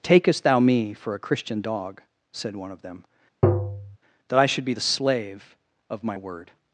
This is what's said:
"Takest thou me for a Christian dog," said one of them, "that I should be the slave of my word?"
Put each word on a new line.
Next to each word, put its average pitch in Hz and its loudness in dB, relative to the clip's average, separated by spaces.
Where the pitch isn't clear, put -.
"Takest 175 4
thou 131 4
me 123 4
for 107 -8
a 101 -8
Christian - -4
dog," 101 -6
said 104 -10
one 95 -10
of 92 -16
them, 87 -16
"that 127 2
I 139 6
should 135 -4
be 127 -2
the 110 -6
slave 113 -4
of 110 -8
my 107 -4
word?" 92 -12